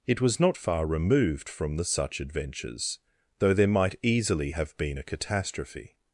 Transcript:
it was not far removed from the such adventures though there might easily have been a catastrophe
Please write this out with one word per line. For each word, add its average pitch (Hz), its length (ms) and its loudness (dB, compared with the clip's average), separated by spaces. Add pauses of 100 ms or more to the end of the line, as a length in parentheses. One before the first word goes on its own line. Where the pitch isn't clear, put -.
it 123 120 2
was 123 200 2
not 175 180 4
far 80 320 -2
removed 82 600 2
from 76 280 -6
the 85 80 -2
such - 360 -4
adventures 69 800 -8 (400)
though 98 140 4
there 101 140 6
might 98 340 2
easily 104 500 2
have 73 280 -4
been 71 220 -4
a 69 60 -8
catastrophe - 920 -6 (180)